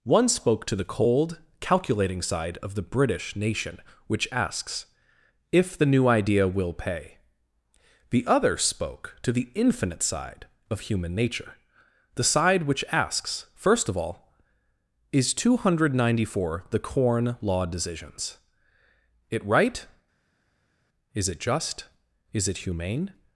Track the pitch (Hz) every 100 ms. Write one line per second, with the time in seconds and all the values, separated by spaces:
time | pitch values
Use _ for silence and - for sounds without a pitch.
0 | 117 180 247 - - 110 - 101 92 -
1 | 117 127 165 165 _ _ - 185 185 107
2 | 95 92 - 85 85 87 - 101 87 123
3 | 139 85 - 104 107 107 - - - -
4 | - 107 - 127 98 - - - - _
5 | _ _ _ _ _ 175 180 - 143 135
6 | 127 113 104 101 95 95 87 85 - 82
7 | - - _ _ _ _ _ _ _ _
8 | _ 120 - 262 190 85 - - 73 62
9 | - - - 120 - 202 254 - 92 80
10 | - 78 65 - - _ _ 101 - 101
11 | 85 92 120 - - - _ _ _ _
12 | _ - 123 151 175 190 143 139 - 156
13 | 101 - - - - - - 233 - 90
14 | 82 - _ _ _ _ _ _ _ _
15 | _ - 123 - 233 247 202 165 160 127
16 | 117 117 104 104 85 85 - 107 - 139
17 | 123 117 120 123 101 92 90 87 87 82
18 | 76 - - - _ _ _ _ _ _
19 | _ _ _ 113 101 120 233 - - _
20 | _ _ _ _ _ _ _ _ _ _
21 | _ 107 92 82 - 143 - - - _
22 | _ _ _ 110 98 90 - 82 87 123
23 | 196 - _